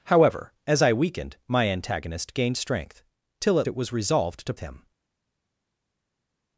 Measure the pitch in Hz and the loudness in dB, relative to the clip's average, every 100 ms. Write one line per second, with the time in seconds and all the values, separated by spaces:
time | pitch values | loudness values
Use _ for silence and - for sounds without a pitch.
0 | - 170 147 - - _ - 147 143 113 | 4 6 6 2 -14 _ -2 2 4 4
1 | 170 - 69 - - 123 107 92 - 85 | 0 -2 -10 -12 -2 0 0 -2 -4 -6
2 | 80 82 - - 123 127 - 117 71 - | -6 -8 -6 -2 -2 -2 -4 -4 -6 -18
3 | _ _ _ _ - 170 123 110 120 120 | _ _ _ _ 2 2 0 -4 -4 -4
4 | 101 156 87 - - - 73 65 _ _ | 0 0 -2 -6 -10 -8 -12 -16 _ _
5 | _ _ _ _ _ _ _ _ _ _ | _ _ _ _ _ _ _ _ _ _
6 | _ _ _ _ _ | _ _ _ _ _